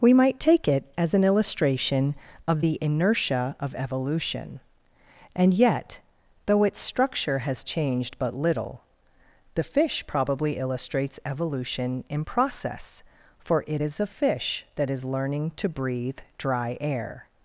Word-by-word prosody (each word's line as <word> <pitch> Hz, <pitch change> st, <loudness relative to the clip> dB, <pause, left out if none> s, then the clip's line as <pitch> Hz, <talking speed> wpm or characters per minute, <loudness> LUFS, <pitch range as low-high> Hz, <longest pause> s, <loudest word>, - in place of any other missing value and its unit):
We 240 Hz, +1 st, +9 dB
might 260 Hz, +1 st, +6 dB
take 325 Hz, +1 st, +5 dB
it 135 Hz, -1 st, +2 dB
as 170 Hz, -2 st, +1 dB
an 195 Hz, -1 st, +6 dB
illustration 145 Hz, -, +3 dB, 0.3 s
of 165 Hz, -1 st, +1 dB
the 160 Hz, -1 st, +1 dB
inertia 150 Hz, -, +2 dB
of 140 Hz, -2 st, -5 dB
evolution. 135 Hz, +4 st, -3 dB, 0.8 s
And 185 Hz, +1 st, +6 dB
yet, 240 Hz, +6 st, +3 dB, 0.4 s
though 205 Hz, 0 st, +5 dB
its 205 Hz, -, +2 dB
structure 250 Hz, -, +1 dB
has 130 Hz, 0 st, -3 dB
changed 125 Hz, -6 st, -1 dB
but 125 Hz, -2 st, -2 dB
little, 165 Hz, +4 st, -2 dB, 0.7 s
the -, -, +1 dB
fish 300 Hz, +2 st, +1 dB
probably 140 Hz, +1 st, -1 dB
illustrates 130 Hz, +1 st, -3 dB
evolution 130 Hz, -4 st, -3 dB
in 150 Hz, +1 st, -2 dB
process, 250 Hz, -, -2 dB, 0.4 s
for 160 Hz, -3 st, +1 dB
it 150 Hz, -1 st, -3 dB
is 150 Hz, +6 st, -2 dB
a 210 Hz, -, 0 dB
fish 275 Hz, +7 st, -1 dB
that 145 Hz, -2 st, -1 dB
is 130 Hz, -1 st, -4 dB
learning 140 Hz, +4 st, -2 dB
to 200 Hz, -, -1 dB
breathe 130 Hz, -2 st, -4 dB, 0.2 s
dry 125 Hz, -2 st, -1 dB
air. 135 Hz, -6 st, -5 dB
145 Hz, 140 wpm, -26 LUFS, 130-180 Hz, 0.8 s, We